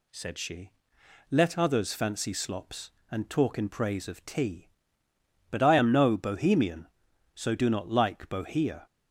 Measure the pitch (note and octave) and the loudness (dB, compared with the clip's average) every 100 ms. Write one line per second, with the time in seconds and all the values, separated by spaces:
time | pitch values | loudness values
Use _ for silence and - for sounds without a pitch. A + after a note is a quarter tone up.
0 | _ - F2+ D#2+ - F2 F#2+ _ _ _ | _ -12 -10 -8 -10 -10 -16 _ _ _
1 | _ - _ C3+ E3+ F3 E3+ B2+ G2 - | _ -20 _ 2 2 2 2 2 -2 -2
2 | G#2+ G#2 - F#2 - F#2 - - - _ | -4 -2 -6 -6 -6 -8 -10 -16 -16 _
3 | _ A2 G#2+ - B2+ - G#2 - G#2+ G2 | _ -8 -4 0 0 0 -6 -2 -4 -4
4 | - F2+ - - A#2+ E2 _ _ _ _ | -8 -14 -8 -4 -4 -6 _ _ _ _
5 | _ _ _ _ _ A#2 C3+ D#3 A#2+ C3+ | _ _ _ _ _ 2 6 6 6 6
6 | C3+ G#2 G2+ G2+ D#3+ G3+ F#2+ D#2+ E2 _ | 4 2 -2 0 2 2 2 -4 -16 _
7 | _ _ _ - A#2+ A2+ A#2+ G#2+ F#2 A#2 | _ _ _ -8 -4 0 0 0 0 2
8 | A2 F2 - G2 F2 D3+ C#3 D#2+ - _ | 2 -2 -8 -8 -4 -2 -4 -6 -18 _
9 | _ | _